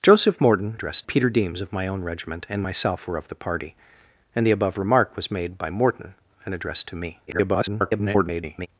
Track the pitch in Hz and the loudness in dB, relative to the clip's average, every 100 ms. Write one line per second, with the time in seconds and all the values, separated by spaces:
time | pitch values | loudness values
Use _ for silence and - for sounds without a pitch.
0 | - 208 220 - 127 101 104 113 80 - | 8 8 6 4 4 4 0 -6 -6 -6
1 | - 139 123 113 92 87 95 98 92 95 | 0 2 4 2 0 -4 -6 -4 -2 -4
2 | 87 85 - 82 - 101 95 92 107 87 | -6 -8 -8 -10 -6 -4 -4 0 -2 -2
3 | - 82 - - - 85 80 _ _ _ | -4 -6 -6 -10 -4 -4 -6 _ _ _
4 | _ _ _ 120 113 104 98 95 98 127 | _ _ _ 0 2 4 2 0 4 4
5 | 104 - - 98 87 92 80 95 127 - | 4 -4 -6 -4 -6 -6 -8 0 0 -2
6 | - - _ _ - 92 87 76 - 87 | -18 -20 _ _ -10 -8 -6 -6 -8 -8
7 | 85 - - - 95 95 - 104 101 104 | -10 -12 -6 -2 0 0 0 -2 -2 0
8 | 101 101 85 85 82 - 90 | -2 -2 -4 -6 -8 -10 -12